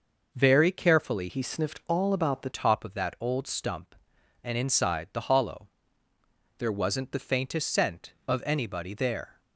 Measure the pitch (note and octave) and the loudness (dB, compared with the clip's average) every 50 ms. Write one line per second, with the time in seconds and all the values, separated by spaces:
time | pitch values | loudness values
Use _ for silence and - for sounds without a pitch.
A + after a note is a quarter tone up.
0 | _ _ _ _ _ _ _ B2 C3+ C3+ C3 C#3+ D#3+ F3+ - - - F3+ E3 D#3 | _ _ _ _ _ _ _ 4 6 6 8 6 6 4 0 2 4 4 4 4
1 | - - A#2+ G2 F2+ F#2 - C#3 B2+ - - - D#3 D3 - - _ - E3+ F3 | 4 0 -4 -4 -4 -4 -4 -6 -6 -6 -2 -4 -4 -4 -4 -12 _ -2 -2 0
2 | G3 G3+ G3 F3 F3 D3 C3+ - - C3 - - - A#2 A2 - - G2+ - G#2 | 2 0 0 0 0 -2 -2 -2 -6 -8 -8 0 2 2 2 2 -2 -10 -6 -4
3 | F#2 F2 - _ A2+ B2 B2+ C3 C3+ - - - - - F#2 D#2+ E2 _ - - | -4 -4 -6 _ -4 -2 -2 -2 -4 -6 -10 -6 -6 -6 -6 -6 -10 _ -20 -20
4 | _ _ _ _ _ _ _ _ - B2 A#2 A#2+ B2+ C3+ - - B2 F#2 E2+ D#2 | _ _ _ _ _ _ _ _ -8 -4 -4 -2 -2 0 0 2 2 2 0 -2
5 | E2 - _ A#2 - - C3+ C3+ B2 F2 - - - _ _ _ _ _ _ _ | -4 -6 _ -8 0 2 2 2 2 0 -6 -12 -16 _ _ _ _ _ _ _
6 | _ _ _ _ _ _ _ _ _ _ _ _ A#2+ A#2 G2+ G2+ F#2 G2+ G#2 C3 | _ _ _ _ _ _ _ _ _ _ _ _ -2 -2 0 0 0 0 0 -2
7 | C3 - - C3+ - - C3+ B2+ C3 - - D#3+ - - - - E3+ A2+ F2 F2+ | -4 -4 -6 -6 -2 -2 -2 -2 -2 -2 -4 -4 -4 -2 0 0 0 0 -2 -8
8 | - - _ _ _ - B2+ B2 - - D3+ D3+ A#2+ G#2 F#2 F2 E2+ F#2 G#2 - | -18 -20 _ _ _ -4 -4 -2 0 -2 -2 -2 -2 -4 -6 -6 -6 -8 -6 -2
9 | C3 B2 A2+ F2+ - - _ _ _ _ _ | -2 -2 -2 -4 -8 -12 _ _ _ _ _